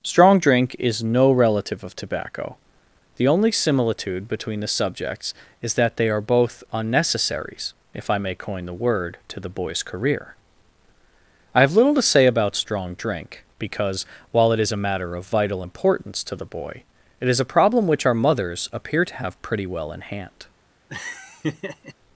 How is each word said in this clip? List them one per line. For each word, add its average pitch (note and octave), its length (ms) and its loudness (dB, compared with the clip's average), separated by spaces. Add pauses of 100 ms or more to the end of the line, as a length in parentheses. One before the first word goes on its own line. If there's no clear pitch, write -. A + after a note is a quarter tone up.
Strong F#3+ 360 6
drink B2+ 400 4
is A#2 240 -2
no B2 280 4
relative A2 520 2
of F#2 120 -14
tobacco. - 600 -8 (640)
The B2 100 2
only G3+ 240 4
similitude A2+ 760 0
between G#2+ 340 -6
the G#2 60 -4
subjects - 680 -6 (260)
is A#2 140 -6
that A#2 220 2
they A2+ 120 2
are G#2+ 120 0
both A#2+ 420 0 (100)
unnecessaries, - 1000 -2 (200)
if - 160 -8
I G#2 80 2
may G2 160 -4
coin F#2 320 -8
the F2 80 -8
word, F#2+ 440 -2 (120)
to - 100 -12
the F#2 100 -10
boy's F2+ 340 -6
career. A2+ 460 -4 (1200)
I B2 80 6
have C#3 140 4
little C4 180 6
to C#4 80 2
say C3+ 240 6
about A#2 300 2
strong F#2 420 -6
drink, - 460 -8 (160)
because, G2 480 -4 (240)
while A2+ 200 6
it A2+ 80 2
is G#2+ 120 0
a G#2 60 -4
matter F#2+ 380 -4
of F2+ 120 -10
vital G2+ 360 0
importance G2+ 600 -2
to - 140 -8
the F#2+ 80 -10
boy, D#2+ 380 -12 (360)
it C3 80 -2
is B2 140 2
a B2+ 40 2
problem G#3+ 400 4
which D#3 200 0
our B2+ 80 4
mothers A2+ 580 0
appear D3+ 320 -2
to - 120 -6
have - 260 -8
pretty G2+ 260 -4
well E2 240 -6
in F2 100 -12
hand. - 440 -14 (1700)